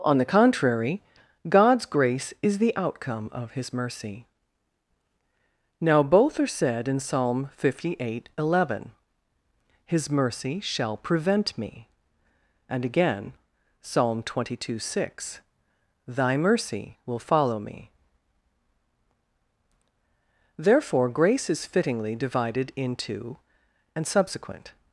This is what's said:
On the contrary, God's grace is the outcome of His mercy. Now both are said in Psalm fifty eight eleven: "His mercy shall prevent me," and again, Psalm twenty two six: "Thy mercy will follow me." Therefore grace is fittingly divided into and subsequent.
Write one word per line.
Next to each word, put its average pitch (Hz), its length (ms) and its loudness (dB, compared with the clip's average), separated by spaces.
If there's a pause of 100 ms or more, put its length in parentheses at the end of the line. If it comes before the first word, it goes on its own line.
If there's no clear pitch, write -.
On 147 140 4
the 127 80 4
contrary, 147 760 4 (440)
God's 220 380 6
grace 131 560 0
is 202 160 2
the 226 180 2
outcome 113 560 -4
of 120 200 -8
His 127 200 -8
mercy. 120 560 -8 (1500)
Now 156 220 6
both 190 380 6
are 285 140 0
said 120 340 0
in 135 120 0
Psalm 131 560 -2
fifty 151 380 -2
eight 120 420 -6
eleven: 151 580 -2 (920)
"His 160 240 -2
mercy 139 500 -2
shall 110 380 -4
prevent 185 580 0
me," 110 340 -10 (760)
and 123 160 -4
again, 127 500 0 (480)
Psalm 113 420 0
twenty 123 380 -6
two 113 180 -6
six: - 640 -8 (680)
"Thy 127 280 0
mercy 165 680 -2
will 120 140 -6
follow 131 400 0
me." 104 320 -14 (2750)
Therefore 160 520 4
grace 180 420 2
is - 160 -4
fittingly 117 480 -2
divided 123 640 -4
into 123 640 -8 (580)
and 160 100 -4
subsequent. - 680 -4 (180)